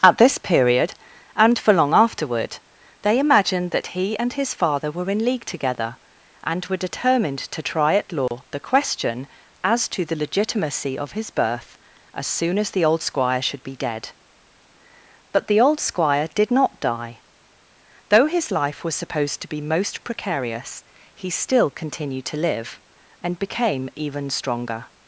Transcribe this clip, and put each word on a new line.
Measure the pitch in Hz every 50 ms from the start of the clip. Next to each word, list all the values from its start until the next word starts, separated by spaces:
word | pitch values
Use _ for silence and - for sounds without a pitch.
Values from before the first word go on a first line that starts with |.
| -
At | 185 147
this | - 226 269 - -
period, | - - 180 143 127 123 123 123 147 175 - - - - - - - - -
and | - 214 233 240 -
for | - 226 196
long | 180 156 143 156
afterward, | 190 226 226 - - 156 123 120 117 113 - - - _ _ _ _ - - _ _
they | - 208 226 254
imagined | 285 302 285 214 190 - 190 180 180 175
that | - - - -
he | - 180 185 202 220 -
and | 240 247
his | - 285 277 - -
father | - 180 160 147 143 - 151
were | 147 175 180 190
in | 202 214 226
league | 247 262 240 -
together, | - - 139 - 131 127 - 113 113 117 _ _ _ _ _ _ _ _ _
and | - - 165 180 175
were | - 190 180 185 180
determined | - - - 254 262 247 202 147 139 135
to | - - - -
try | 147 - - 165 147 151 175
at | 208 - -
law | 175 151 131 123 120 127 - _
the | - 143 -
question | - - 269 285 - - - - 123 113 120 135 - - - - _ _ _
as | - 190 226 240 - -
to | - - 170
the | - 165
legitimacy | 151 151 147 - 196 214 - - 226 165 147 - - - 143 131 -
of | 143 147
his | - 214 220 -
birth | _ 151 120 110 120 120 - - - - _ - _ _ _ _ -
as | 160 143
soon | - - - 170 170 180 202
as | 214 -
the | - 190 165
old | 156 160 160
squire | - - - 143 127 123 127 127
should | 127 - - 131
be | _ 135 135
dead. | - 139 120 113 113 - - - _ _ _ _ _ _ _ _ _ _ _ _ _ _ _ - - - - - _ _ _ -
But | 196 - -
the | 208 208
old | 240 285 311 294
squire | - - - - 165 147 139 143 156 165 _
did | - 214 -
not | 240 262 277 - - _
die. | - 131 117 117 117 117 117 - _ _ _ _ _ _ _ _ _ _ _ _ _ _ _ - _ _
Though | 208 220 277
his | 311 339 349 - -
life | 196 160 143 143 147 - -
was | 165 156
supposed | - - - - 151 147 143 - -
to | - -
be | 151 151
most | 147 151 160 175 208 - - - _
precarious | - 226 - - 202 170 139 127 117 113 117 - - - - _ _ _ - - -
he | _ - - 185
still | - - - - 254 247 190 143
continued | _ - 165 151 - - 151 139 131 131 131
to | - -
live, | 151 165 170 117 113 117 - - - _ _ _ _ _ _ - _
and | - 175 180
became | - 202 - - - 247 208 147 131 131 131 _
even | - 151 147 135 143 143 139
stronger. | - - - 135 120 120 120 117 113 113 117 - _ _ _